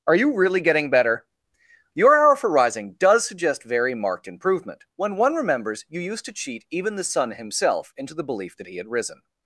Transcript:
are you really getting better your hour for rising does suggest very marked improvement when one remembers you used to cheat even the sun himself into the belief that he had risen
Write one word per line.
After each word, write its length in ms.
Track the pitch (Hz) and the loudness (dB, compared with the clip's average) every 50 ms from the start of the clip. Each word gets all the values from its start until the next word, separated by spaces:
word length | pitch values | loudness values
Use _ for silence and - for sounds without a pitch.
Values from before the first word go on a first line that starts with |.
| _ | _
are 80 | - 160 | 4 2
you 200 | 190 254 302 269 | 4 2 0 2
really 260 | 196 185 190 185 190 | 2 0 2 2 2
getting 280 | 165 165 151 151 147 139 | 2 2 2 2 0 2
better 380 | 135 127 120 117 113 - _ _ _ _ _ _ _ _ _ _ _ _ _ _ _ | 2 4 4 2 0 -4 _ _ _ _ _ _ _ _ _ _ _ _ _ _ _
your 240 | 151 202 262 302 | 4 6 6 6
hour 180 | 294 302 294 277 | 8 6 6 4
for 140 | 277 - 214 | 4 0 2
rising 440 | 156 135 123 117 107 113 104 101 92 | 4 4 4 4 0 -4 -10 -10 -4
does 340 | _ 180 190 214 233 - | _ 4 4 4 4 2
suggest 340 | - 208 175 170 156 135 - | -4 -6 -2 -2 -2 -2 -2
very 320 | - 113 120 120 120 127 127 | -4 -2 0 0 0 0 -2
marked 340 | 113 104 98 90 90 - | -2 -2 -2 -4 -4 -8
improvement 560 | 95 90 90 - 92 95 175 - - - _ - _ _ | -16 -16 -4 -2 -2 -2 -2 -4 -10 -16 _ -20 _ _
when 200 | - 190 208 196 | -6 -6 -4 0
one 200 | 190 233 277 330 | 0 0 0 0
remembers 500 | 330 277 180 139 123 107 110 107 - - _ | 0 0 0 0 0 -2 -6 -8 -8 -10 _
you 100 | 156 175 | -10 -8
used 260 | 175 185 220 214 - | -8 -6 -8 -10 -12
to 80 | - 208 | -14 -12
cheat 320 | - - 139 117 113 _ _ | -10 -10 -10 -10 -12 _ _
even 240 | 156 175 185 220 208 | -8 -4 -4 -4 -6
the 80 | 196 175 | -4 -6
sun 260 | - - 165 131 117 | -4 -2 -2 -2 -2
himself 640 | - - 113 107 - - 196 151 101 80 78 - _ | -6 -10 -12 -8 -6 -2 0 0 0 -2 -6 -10 _
into 200 | - 135 131 156 | -14 -12 -10 -8
the 80 | 156 156 | -10 -6
belief 340 | 135 127 101 95 87 - | -6 -6 -6 -8 -10 -12
that 80 | - 98 | -16 -16
he 120 | 87 92 | -14 -12
had 100 | 87 98 | -12 -10
risen 340 | 110 117 120 104 - 78 _ _ _ _ _ _ | -4 -4 -4 -4 -4 -12 _ _ _ _ _ _